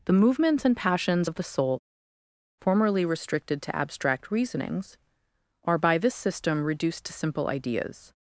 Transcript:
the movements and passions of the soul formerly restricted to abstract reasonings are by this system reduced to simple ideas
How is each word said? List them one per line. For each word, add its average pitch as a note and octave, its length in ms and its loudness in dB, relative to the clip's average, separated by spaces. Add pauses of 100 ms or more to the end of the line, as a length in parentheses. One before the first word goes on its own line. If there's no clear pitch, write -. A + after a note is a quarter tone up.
the F#3 80 4
movements C4 520 4
and B3 100 6
passions F3 540 0
of D#3+ 80 -4
the F3+ 80 -6
soul C3 380 -2 (800)
formerly G3 420 2
restricted D#3 580 -2
to - 120 -8
abstract C#3+ 560 -4
reasonings G#3 680 -4 (680)
are E3+ 140 2
by E3 200 4
this A#3 160 0
system D#3 480 -2
reduced D#3 440 -2
to - 60 -14
simple D#3 360 -4
ideas - 640 -6 (200)